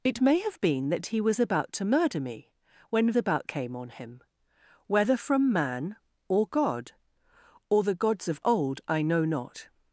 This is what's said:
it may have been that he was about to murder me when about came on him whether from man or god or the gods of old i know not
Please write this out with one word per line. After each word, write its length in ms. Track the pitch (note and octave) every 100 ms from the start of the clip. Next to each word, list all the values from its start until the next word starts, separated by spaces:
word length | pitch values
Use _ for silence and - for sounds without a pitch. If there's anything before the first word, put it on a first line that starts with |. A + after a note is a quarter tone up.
it 160 | C4 A#3
may 200 | B3+ E4
have 200 | G#4 -
been 280 | F3 C3+ C#3
that 180 | E3 F3
he 140 | A3+
was 180 | G#3+ G#3+
about 320 | A#3+ E3+ -
to 120 | -
murder 340 | G3 C#4 E4+ D#3+
me 340 | B2+ A2+ - _ _ _ _
when 220 | A3 A3+ A#3+
about 320 | G#3 D#3
came 320 | - D3+ B2 B2
on 140 | B2
him 320 | - A#2 B2 _ _ _ _ _ _ -
whether 300 | G#3 G#3 C4
from 360 | - C4+ C4+
man 440 | F#3+ C#3 B2 E3 G#3+ _ _ _
or 180 | F#3+ G#3+
god 460 | D4 C4+ A#2+ B2 _ _ _ _ _ - - _
or 120 | G#3
the 140 | G3+ F#3
gods 320 | G3+ G#3+ -
of 120 | D3+
old 380 | - A3+ C#3 C#3 -
i 140 | D#3
know 220 | D#3 E3
not 440 | D#3+ D3+ B2 - - _ _